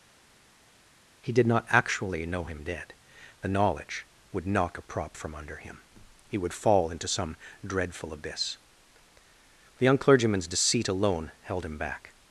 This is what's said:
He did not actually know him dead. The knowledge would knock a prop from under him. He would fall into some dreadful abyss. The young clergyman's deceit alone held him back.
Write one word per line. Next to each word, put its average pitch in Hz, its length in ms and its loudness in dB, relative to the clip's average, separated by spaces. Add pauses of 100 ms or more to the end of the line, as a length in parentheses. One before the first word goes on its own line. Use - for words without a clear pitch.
(1200)
He 123 100 -6
did 117 140 6
not 117 220 4
actually 92 560 2
know 87 200 -4
him 80 200 -12
dead. 82 300 -10 (480)
The 95 60 -2
knowledge 98 580 0 (260)
would 87 140 -4
knock 95 320 0
a - 40 -12
prop - 360 -8
from 78 180 -10
under 76 220 -12
him. - 240 -16 (480)
He 110 100 -4
would 87 160 -2
fall 95 380 4
into 87 180 -6
some 82 280 -4 (280)
dreadful 90 480 -4
abyss. 76 460 -8 (1200)
The 127 60 4
young 131 140 6
clergyman's 110 500 4
deceit 104 400 0
alone 95 440 0 (100)
held 92 220 -6
him 78 140 -10
back. - 360 -10 (160)